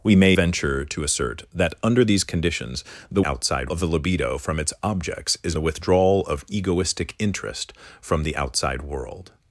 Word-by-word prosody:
We 105 -1 +6
may 95 0 +8
venture 85 -7 +2
to 75 +1 -6
assert 75 - -1
that - - 0
under 120 +3 +5
these 100 -5 +4
conditions 80 -9 -3 0.3
the - - +3
outside - - -1
of - - -4
the 90 - 0
libido 85 +2 0
from 80 - -4
its 75 +1 0
objects 95 -3 -1
is 85 -2 -2
the 80 - -2
withdrawal 95 +4 +3
of 75 -1 -4
egoistic 95 -3 -1
interest 105 -3 -4 0.3
from 75 - -1
the 75 -2 -3
outside 65 - -1
world. 70 0 -10
85 Hz, 170 wpm, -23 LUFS, 75-95 Hz, 0.3 s, may